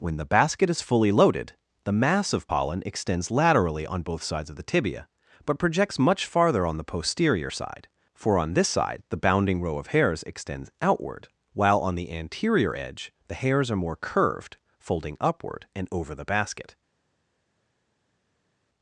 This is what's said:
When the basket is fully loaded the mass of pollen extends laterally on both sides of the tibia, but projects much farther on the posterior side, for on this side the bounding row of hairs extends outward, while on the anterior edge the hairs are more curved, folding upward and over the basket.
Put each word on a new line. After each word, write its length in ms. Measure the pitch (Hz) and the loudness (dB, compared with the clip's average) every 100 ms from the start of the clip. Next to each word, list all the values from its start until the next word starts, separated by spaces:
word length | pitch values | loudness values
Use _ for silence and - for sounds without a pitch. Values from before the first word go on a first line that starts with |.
When 160 | 85 78 | -4 -4
the 80 | |
basket 420 | 73 104 151 - 180 | 2 4 4 2 0
is 140 | 165 | 0
fully 300 | - 120 107 | 2 4 6
loaded 420 | 104 185 78 58 _ _ _ | 6 4 4 -8 _ _ _
the 80 | - | -2
mass 420 | 104 131 196 196 | 2 2 2 0
of 140 | 95 | -4
pollen 380 | - 76 69 90 | 0 0 0 -2
extends 460 | - - - 87 87 | -6 -8 -2 -2 0
laterally 540 | 120 165 143 87 76 | 2 4 4 4 0
on 220 | 78 92 82 | -4 -4 -4
both 160 | 82 | -6
sides 260 | - 78 76 | -4 -6 -6
of 80 | |
the 60 | 76 | -12
tibia, 460 | - 175 104 65 - _ _ _ - | -2 0 0 -6 -14 _ _ _ -4
but 100 | 143 | 0
projects 400 | 175 165 202 - | 0 0 0 2
much 300 | 170 196 - | 2 2 0
farther 400 | 175 170 117 85 | 2 4 4 0
on 100 | 80 | -2
the 60 | |
posterior 680 | 78 87 - - 156 98 67 | -6 -6 -4 0 2 2 -2
side, 400 | - - - - _ _ | -8 -10 -12 -18 _ _
for 240 | _ 113 95 | _ 2 2
on 180 | 78 95 | 2 0
this 120 | 196 | 0
side 360 | - 50 60 _ | 0 -2 -4 _
the 80 | 85 | -2
bounding 460 | 98 95 98 90 | 2 4 4 0
row 160 | 87 73 | -2 -4
of 100 | 71 | -2
hairs 340 | 151 127 80 | 2 2 0
extends 460 | - - - 69 67 _ | -8 -12 -10 -10 -10 _
outward, 460 | 95 - 69 - - _ _ | -2 -2 -6 -12 -18 _ _
while 260 | - 101 101 | 2 4 4
on 160 | 92 87 | 2 -2
the 160 | 90 | -6
anterior 640 | 82 80 - 220 214 92 60 | -8 -8 -4 0 2 2 -2
edge 380 | 65 - - _ _ | -8 -10 -16 _ _
the 80 | 90 | -4
hairs 360 | 131 135 127 | 0 0 0
are 60 | 101 | -2
more 180 | 85 80 | -2 -4
curved, 600 | - 196 131 50 - - _ _ | -2 2 2 0 -12 -20 _ _
folding 380 | - 87 80 76 | -4 -4 -4 -2
upward 440 | 160 165 - - - | -2 -2 -10 -12 -12
and 140 | 98 92 | -10 -6
over 200 | 90 76 | -6 -6
the 120 | 71 - | -10 -2
basket. 500 | 104 101 - - _ _ _ _ _ _ _ _ _ _ _ _ _ _ _ _ _ _ _ _ _ | -2 -2 -8 -16 _ _ _ _ _ _ _ _ _ _ _ _ _ _ _ _ _ _ _ _ _